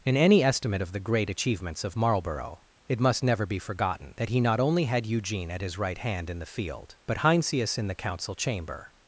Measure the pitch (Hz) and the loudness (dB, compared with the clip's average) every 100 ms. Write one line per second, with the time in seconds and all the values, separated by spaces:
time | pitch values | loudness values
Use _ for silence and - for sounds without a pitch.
0 | - 135 170 202 135 - 123 95 90 98 | 2 6 8 8 6 2 0 -2 -2 -4
1 | 95 113 101 92 131 101 90 80 98 110 | 0 0 0 -2 -2 -2 -4 -6 -6 0
2 | 113 101 82 76 - 80 _ _ - 120 | 2 2 0 -6 -8 -12 _ _ -6 2
3 | 131 120 131 110 98 98 - 95 98 - | 2 2 2 2 0 -4 -6 -2 -2 -2
4 | 69 - 113 123 120 113 139 170 139 123 | -10 -8 0 2 2 2 2 2 2 0
5 | 110 113 98 107 85 90 95 87 98 87 | 0 -2 -2 -6 -4 -6 -6 -2 -4 -2
6 | 123 92 85 85 82 - 87 60 - - | -4 -4 -4 -8 -8 -6 -6 -8 -14 -14
7 | - 110 151 170 156 139 110 - 101 92 | -6 2 4 4 2 -2 -2 -2 -4 -4
8 | - 87 - 98 - 101 80 67 - _ | -6 -6 -8 -4 -4 -4 -6 -10 -14 _